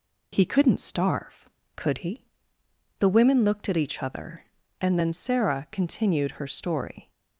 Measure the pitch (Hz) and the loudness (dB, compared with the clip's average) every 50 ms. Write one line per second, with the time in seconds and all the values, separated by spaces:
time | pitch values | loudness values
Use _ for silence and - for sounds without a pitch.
0 | _ _ _ _ _ _ - - 185 - - 269 294 277 180 - - - - 175 | _ _ _ _ _ _ 0 0 0 4 4 4 4 4 2 2 -2 -4 -2 0
1 | 175 190 143 107 - - - - - _ _ _ _ _ _ - - 156 131 - | 0 0 0 -2 -4 -10 -20 -20 -20 _ _ _ _ _ _ -4 -2 -2 -2 -2
2 | - 165 220 - _ _ _ _ _ _ _ _ _ _ _ _ _ _ _ _ | -4 -8 -8 -8 _ _ _ _ _ _ _ _ _ _ _ _ _ _ _ _
3 | 202 190 180 220 233 262 277 254 214 202 208 208 - - 175 175 151 - - - | 0 4 6 6 6 6 4 4 2 2 0 -2 -4 -2 0 0 0 -2 -4 -6
4 | 135 131 - - 80 - - - - _ _ _ _ _ _ _ 185 185 185 170 | -6 -6 -6 -8 -10 -10 -14 -16 -20 _ _ _ _ _ _ _ 0 0 2 2
5 | 165 165 165 - - - 254 254 226 160 139 139 151 _ - - 180 165 - - | 0 0 -2 -4 -2 -2 0 0 0 0 -2 -4 -6 _ -4 -4 -4 -4 -2 -2
6 | 220 202 175 147 143 135 - - 143 135 - - - 180 165 143 - - - - | 0 2 2 2 0 -2 -4 -8 -8 -8 -8 -6 -4 -4 -4 -4 -4 -6 -10 -16
7 | - _ _ _ _ _ _ | -20 _ _ _ _ _ _